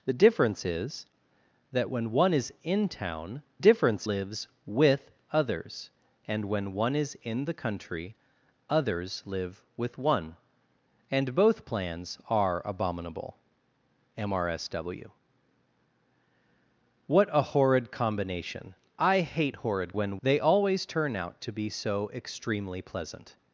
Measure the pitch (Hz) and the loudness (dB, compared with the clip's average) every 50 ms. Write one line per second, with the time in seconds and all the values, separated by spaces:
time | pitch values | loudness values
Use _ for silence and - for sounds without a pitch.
0 | _ - 127 123 185 226 220 - 139 110 82 - - 92 85 82 98 143 - - | _ -4 4 6 6 6 8 6 2 2 2 -2 -2 -2 -2 -2 -2 -4 -8 -12
1 | - _ _ _ _ _ _ _ _ _ _ _ _ _ 131 127 113 - 127 120 | -16 _ _ _ _ _ _ _ _ _ _ _ _ _ -2 -2 0 0 -2 -2
2 | 113 110 110 135 175 190 170 139 117 - - _ - 160 185 208 214 185 - - | -2 0 2 4 4 4 4 2 0 -2 -10 _ -4 -2 0 0 0 -2 -4 -6
3 | 107 87 82 80 80 90 117 151 - _ _ _ 135 202 226 220 165 123 107 101 | -6 -6 -6 -6 -8 -10 -10 -12 -14 _ _ _ 6 6 6 8 4 2 2 0
4 | - 107 101 98 98 98 107 - - _ _ _ _ - 104 120 156 143 135 139 | -2 -2 -2 -2 -2 -4 -8 -10 -12 _ _ _ _ -4 2 4 6 6 6 4
5 | - - _ _ _ _ - 156 147 120 98 80 - 107 - - - - _ _ | -2 -18 _ _ _ _ 0 0 2 2 -2 -4 -4 -10 -14 -14 -16 -16 _ _
6 | _ _ _ _ _ - 107 110 104 98 107 101 98 98 95 98 110 123 139 151 | _ _ _ _ _ -4 -4 -2 0 0 -2 -2 -2 -4 -2 0 0 0 2 0
7 | 147 139 - - _ 117 113 123 143 151 165 - - 117 104 95 - - 90 82 | -2 -2 -6 -10 _ -6 -4 -4 -4 -4 -6 -4 -4 -4 -4 -4 -8 -8 -8 -8
8 | 85 95 110 _ _ _ _ _ _ _ _ _ _ - 143 156 143 - - 85 | -8 -10 -14 _ _ _ _ _ _ _ _ _ _ 0 0 2 2 2 -2 -2
9 | 87 95 - - - 101 98 95 92 90 95 - _ _ _ - 117 120 - - | -4 -6 -10 -12 -8 -6 -4 -4 -4 -6 -8 -16 _ _ _ -6 -6 -6 -6 -4
10 | 127 151 143 98 80 80 87 _ _ _ _ _ _ _ _ _ _ _ _ _ | 0 0 0 0 -2 -6 -14 _ _ _ _ _ _ _ _ _ _ _ _ _
11 | _ _ 135 135 139 131 127 165 202 220 220 - - - 120 101 92 87 82 85 | _ _ -2 0 0 0 2 4 4 4 4 0 -4 -4 -4 -2 -2 -4 -6 -6
12 | 90 - - - _ - 117 107 101 92 87 87 - 104 98 92 104 90 87 85 | -8 -10 -12 -16 _ 0 2 2 4 2 2 0 -4 -6 -4 -2 -2 -2 -2 -4
13 | 85 85 80 - - - - _ _ _ _ _ _ _ _ _ _ _ _ _ | -8 -8 -8 -8 -10 -10 -14 _ _ _ _ _ _ _ _ _ _ _ _ _
14 | _ _ _ - 107 101 98 92 87 87 82 80 - - - 85 80 87 92 107 | _ _ _ -6 -4 -2 0 0 0 0 -2 -4 -6 -6 -6 -6 -4 -6 -8 -8
15 | - - _ _ _ _ _ _ _ _ _ _ _ _ _ _ _ _ _ _ | -12 -18 _ _ _ _ _ _ _ _ _ _ _ _ _ _ _ _ _ _
16 | _ _ _ _ _ _ _ _ _ _ _ _ _ _ _ _ _ _ _ _ | _ _ _ _ _ _ _ _ _ _ _ _ _ _ _ _ _ _ _ _
17 | _ - 147 190 202 202 151 151 135 - - 143 135 135 131 127 120 - - - | _ 4 4 4 4 6 4 2 2 4 4 4 6 6 6 4 2 0 -4 -2
18 | 123 110 107 101 98 95 90 87 85 - - 92 - 98 98 _ _ _ _ - | -2 0 0 -2 -2 -2 -4 -6 -6 -8 -10 -10 -12 -14 -18 _ _ _ _ 0
19 | 160 180 190 190 170 139 - 156 156 139 120 - - 117 101 95 90 87 - 104 | 2 4 4 2 0 0 -2 -2 -2 -2 -2 -4 -2 -2 0 0 -2 -2 -2 -2
20 | 101 98 101 95 - 135 139 143 120 156 185 202 196 196 190 185 - - - 160 | -2 -2 -4 -2 0 2 2 4 4 4 4 4 2 2 0 -2 -4 -4 -4 -2
21 | 156 143 113 95 87 87 - _ - - 104 110 107 107 - - - 110 101 101 | -2 -2 -2 -4 -4 -6 -8 _ -12 -8 -6 -4 -4 -4 -6 -4 -2 -2 -2 -2
22 | 104 104 - 127 - - - - - 120 110 104 101 95 90 92 - - - 95 | -2 -4 -8 -10 -10 -10 -14 -8 -4 -2 -2 -2 -2 -6 -8 -8 -10 -8 -8 -8
23 | 82 - - - - - - _ _ _ | -8 -8 -10 -16 -18 -20 -20 _ _ _